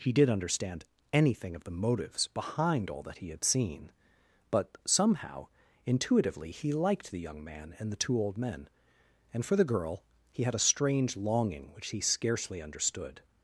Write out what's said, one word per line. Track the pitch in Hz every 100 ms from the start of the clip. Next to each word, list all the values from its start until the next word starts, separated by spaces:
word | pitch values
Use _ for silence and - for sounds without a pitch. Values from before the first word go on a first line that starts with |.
He | 131
did | 120 139
understand | 101 90 - 98 85 - _ _
anything | 147 151 107 95
of | 85
the | -
motives | 85 110 117 - - -
behind | - - - 165 147 92
all | 71
that | - -
he | 90
had | 78
seen; | - 131 107 71 78 _ _ _ _ _ _
but, | 110 92 -
somehow, | - - 214 175 - 69 - _ _ _
intuitively | - 127 - 240 127 - 82
he | - 151
liked | 151 180 196 -
the | 92
young | 82 76
man | 76 78 78 80
and | 110
the | 104
two | - 120
old | 101 98
men, | 123 76 71 _ _ _ _ _ _
and | 117
for | - 196
the | 160
girl | 110 80 90 _ _ _
he | -
had | 123
a | 113
strange | - - 143 139 127 98
longing | 101 117 110 73 69
which | - -
he | 107
scarcely | - - 117 117 - 92
understood. | 76 73 - - 71 73 _ _